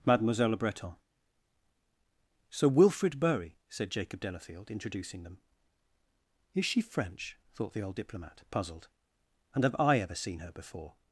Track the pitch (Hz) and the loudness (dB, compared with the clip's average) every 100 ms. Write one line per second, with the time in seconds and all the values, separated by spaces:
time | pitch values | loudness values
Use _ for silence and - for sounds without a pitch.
0 | - 123 110 113 117 110 110 - 90 80 | 6 6 6 4 2 2 -2 -4 -12 -14
1 | _ _ _ _ _ _ _ _ _ _ | _ _ _ _ _ _ _ _ _ _
2 | _ _ _ _ _ - 147 135 196 - | _ _ _ _ _ 2 4 8 8 6
3 | 190 139 165 127 82 - _ - 101 110 | -2 0 0 0 -4 -14 _ -6 -4 -2
4 | 92 92 101 90 - 85 101 107 113 101 | -6 -6 -8 -8 -12 -16 -10 -8 -6 -6
5 | 90 92 87 90 _ _ _ _ _ _ | -8 -12 -14 -16 _ _ _ _ _ _
6 | _ _ _ _ _ 185 180 247 - - | _ _ _ _ _ -2 0 0 0 -4
7 | 95 - - - _ - 107 110 98 95 | -4 -8 -14 -14 _ -8 -6 -4 -6 -8
8 | 104 98 82 - _ 110 85 82 - _ | -10 -12 -12 -18 _ -6 -6 -10 -20 _
9 | _ _ _ _ _ 139 131 - 147 135 | _ _ _ _ _ 0 0 2 4 4
10 | 92 85 - 85 82 - - 90 78 _ | 0 -6 -8 -8 -12 -14 -14 -14 -14 _
11 | _ | _